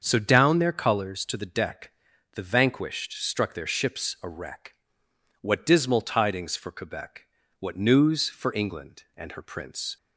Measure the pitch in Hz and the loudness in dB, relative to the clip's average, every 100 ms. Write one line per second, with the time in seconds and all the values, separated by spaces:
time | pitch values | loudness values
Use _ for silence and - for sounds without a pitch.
0 | - 117 101 127 139 170 170 170 120 104 | 2 0 6 6 6 4 0 0 0 0
1 | 95 95 - 104 101 - 85 - - _ | -2 -8 -8 -8 -6 -2 -4 -6 -20 _
2 | _ _ _ - 90 120 131 - 87 - | _ _ _ -14 0 4 4 0 -8 -8
3 | - - - - 110 - 80 - 135 - | -10 -6 -4 -2 -2 -2 -6 -4 -4 -4
4 | - - 90 82 85 - - _ _ _ | -8 -6 -12 -10 -12 -14 -20 _ _ _
5 | _ _ _ _ 101 101 - 170 131 120 | _ _ _ _ 0 0 6 4 6 0
6 | - 120 104 92 87 - 90 - 80 76 | 2 0 2 0 -6 -8 -8 -12 -12 -12
7 | - - _ _ _ _ 92 92 104 135 | -12 -18 _ _ _ _ -8 -2 6 6
8 | 151 156 - - - 107 104 80 71 - | 6 2 -4 -2 -4 -2 -4 -6 -14 -20
9 | _ - 82 - - - 67 - - - | _ -14 -12 -12 -12 -12 -10 -10 -10 -12
10 | _ | _